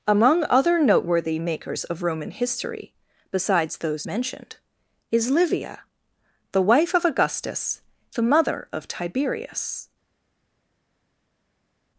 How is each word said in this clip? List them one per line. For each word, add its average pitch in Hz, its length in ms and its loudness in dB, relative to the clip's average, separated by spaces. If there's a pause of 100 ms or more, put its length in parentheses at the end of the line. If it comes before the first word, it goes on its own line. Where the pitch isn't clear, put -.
Among 233 420 4
other 339 300 4
noteworthy 170 600 2
makers 165 460 -4
of 170 180 -6
Roman 160 280 -4
history, - 640 -6 (360)
besides 175 480 0
those 151 280 -4
mentioned, - 500 -6 (540)
is 233 200 0
Livia, 277 500 0 (720)
the 190 100 2
wife 247 320 4
of 349 100 4
Augustus - 800 -2 (320)
the 226 80 0
mother 254 500 0
of 156 160 -8
Tiberius. - 1040 -6 (2000)